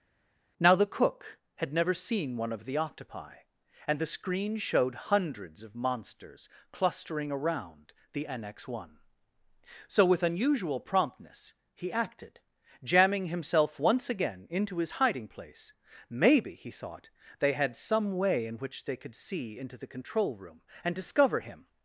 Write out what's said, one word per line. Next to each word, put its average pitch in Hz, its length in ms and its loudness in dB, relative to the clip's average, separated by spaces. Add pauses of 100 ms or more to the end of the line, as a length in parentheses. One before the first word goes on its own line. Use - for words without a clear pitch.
(600)
Now 175 140 8
the 190 120 6
cook - 520 0 (180)
had 143 180 -6
never 170 200 2
seen 147 440 0
one 113 140 -2
of 107 120 -6
the 131 140 -4
octopi, 113 560 -8 (520)
and 147 140 0
the 160 60 0
screen 196 500 -2
showed 127 540 0
hundreds 107 520 0
of 107 140 -14
monsters 120 720 -6 (240)
clustering 151 580 -2
around 131 640 -6 (220)
the 143 120 -4
N 120 200 -8
X - 200 -10
one. 113 340 -10 (840)
So 196 200 6
with 180 180 4
unusual 175 560 0
promptness - 760 -2 (200)
he 175 180 -8
acted, 202 480 -6 (420)
jamming 185 440 4
himself 160 520 2
once 202 300 2
again 120 420 -4
into 190 280 -2
his 165 140 0
hiding 139 360 0
place. - 460 -10 (360)
Maybe, 135 460 4
he - 140 -12
thought, 85 400 -12 (300)
they 143 120 4
had 127 240 0
some 208 400 2
way 180 300 2
in 113 120 -8
which - 280 -8
they 135 100 -2
could 120 200 -10
see 120 420 -2
into 131 180 -10
the 120 120 -12
control 135 480 -2
room 92 260 -16 (240)
and 175 100 -2
discover 190 460 4
him! 107 260 -16 (180)